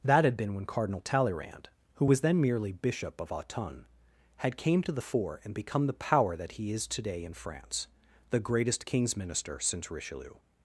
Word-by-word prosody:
That 140 +4 +8
had 130 -3 +5
been 105 -3 -3
when 100 0 -6
Cardinal 100 -4 -2
Talleyrand, 125 - 0 0.3
who 140 - +3
was 135 -1 +7
then 165 +2 +5
merely 120 -8 +2
Bishop 115 +7 -3
of - - -7
Autun, - - -7 0.5
had 130 -1 -1
came 170 +6 +3
to 180 - -2
the 125 -6 -3
fore - - -2
and 105 - -10
become 140 +7 0
the 135 - 0
power 130 - +3
that - - -9
he 105 -1 -5
is 110 0 -2
today 100 -8 -4
in 85 -1 -10
France; - - -5 0.4
the 120 - +3
greatest 120 +2 +1
King's 120 -4 +2
Minister 90 -5 -4
since - - 0
Richelieu. - - -9
120 Hz, 190 wpm, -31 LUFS, 105-135 Hz, 0.5 s, That